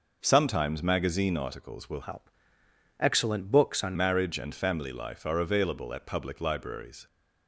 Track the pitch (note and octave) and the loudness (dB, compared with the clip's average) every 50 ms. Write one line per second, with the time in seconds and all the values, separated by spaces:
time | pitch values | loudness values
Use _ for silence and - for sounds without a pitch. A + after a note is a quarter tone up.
0 | _ _ _ _ - - C3 C#3+ D#3 C#3 - E2 D2+ D2 D#2 D2+ E2 F2+ F#2 F#2 | _ _ _ _ 0 4 4 6 4 4 2 0 0 0 0 0 2 2 2 2
1 | F2 F#2 D#2 F#2+ G2 F#2+ F2 D2+ C2+ C2 - C#2 - - G#1 A1+ - - D#2+ C#2 | 2 0 2 2 2 2 0 0 -2 -4 -8 -10 -12 -12 -12 -12 -8 -8 -8 -8
2 | - - - - _ _ _ _ _ _ _ _ _ _ _ _ _ _ _ - | -8 -10 -12 -12 _ _ _ _ _ _ _ _ _ _ _ _ _ _ _ 0
3 | - C#3+ - - - A2+ G#2+ G2+ F#2+ G2 A#2 D3 C3+ - - - - F#2+ F#2 E2+ | 0 2 2 2 0 0 -2 -2 -2 6 6 6 6 6 0 -4 -4 -2 0 2
4 | F#2 F#2+ F#2 F#2 F#2 F2 - - A#1+ A#2 A2 - - F#2 F2 D#2+ C#2+ C2+ B1 A#1+ | 2 4 4 2 2 0 -2 -6 -6 -8 -6 -2 -2 -2 0 -2 -4 -6 -8 -8
5 | A#1 A1+ A#1+ - - D#2 D#2+ E2+ F2 D#2+ G#2 G#2 F#2+ E2+ C#2+ A#1+ B1+ A#1+ A#1+ C#2 | -8 -10 -10 -6 -4 -2 0 0 2 2 2 2 2 2 0 -4 -6 -8 -8 -8
6 | - - - E2+ C#2 C2+ C#2 - E2 D#2+ D2+ D2 - C2 A#1 A1+ A1+ A#1 - - | -8 -4 -6 -4 -4 -6 -8 -2 -2 -2 -2 -2 -4 -8 -8 -8 -10 -14 -16 -20
7 | - _ _ _ _ _ _ _ _ | -20 _ _ _ _ _ _ _ _